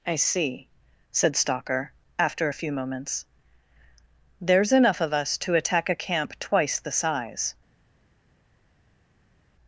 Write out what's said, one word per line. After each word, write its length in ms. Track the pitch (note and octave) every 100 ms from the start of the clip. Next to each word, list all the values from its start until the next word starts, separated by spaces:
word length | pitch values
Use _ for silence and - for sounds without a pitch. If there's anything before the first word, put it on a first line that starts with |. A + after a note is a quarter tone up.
| -
"I 80 |
see," 520 | D#3+ - F#3 C#3+ C3 - _ _ _ _
said 240 | - D#3+
Stalker, 580 | C#3 - B2+ - C3 - - _ -
after 320 | E3+ - D#3
a 60 |
few 180 | - D#3+
moments. 540 | C#3 C3 C3 C#3+ - - _ _ _ _ _ - - _ _ _ _
"There's 300 | E3+ F#3 G#3
enough 300 | C4 A#3+ F3
of 120 | D#3+
us 240 | D3 C#3+ -
to 160 | -
attack 340 | E3+ - F3 -
a 60 | E3+
camp 420 | - E3+ D3+ -
twice 400 | - G3 D3 -
the 140 | D3+
size. 640 | - E3 C#3+ A2+ G#2+ - - _ _ _ _ _ _ _ _ _ _ _ _ _ _ _ _ _ _ _ _